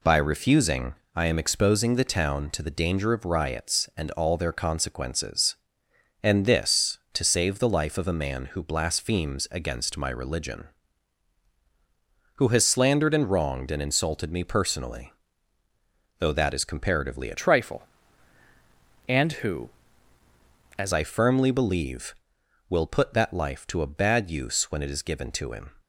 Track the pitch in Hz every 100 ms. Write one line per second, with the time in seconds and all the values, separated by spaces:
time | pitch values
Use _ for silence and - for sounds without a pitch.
0 | 82 78 73 76 - 151 90 67 62 -
1 | _ - 82 80 - - 101 104 117 123
2 | 131 - 76 71 73 - 76 71 82 95
3 | 107 113 90 85 73 58 - - - -
4 | 76 - 80 85 85 - 82 80 - -
5 | 64 - - - - - _ _ _ _
6 | _ _ 107 101 98 90 - - - -
7 | _ - - 90 90 98 120 87 76 -
8 | 90 82 71 65 65 - 73 80 80 -
9 | - 104 76 67 - 92 78 60 - -
10 | 67 62 65 82 67 50 - _ _ _
11 | _ _ _ _ _ _ _ _ _ _
12 | _ _ _ - 131 117 - - 131 147
13 | 156 151 113 92 73 64 65 73 73 -
14 | 82 76 78 87 87 107 92 - 62 58
15 | 60 _ _ _ _ _ _ _ _ _
16 | _ _ 80 76 73 67 - 76 - 80
17 | 65 67 60 - - 143 - - - _
18 | _ _ _ _ - _ _ _ _ _
19 | - 127 160 - 110 78 58 _ _ _
20 | _ _ _ _ _ _ _ - 98 85
21 | 76 - 120 131 131 131 117 90 67 64
22 | - - _ _ _ _ _ 87 80 -
23 | 139 113 - 90 73 67 - 90 71 71
24 | 101 117 92 76 62 - - 76 71 69
25 | - 73 60 - 62 57 50 -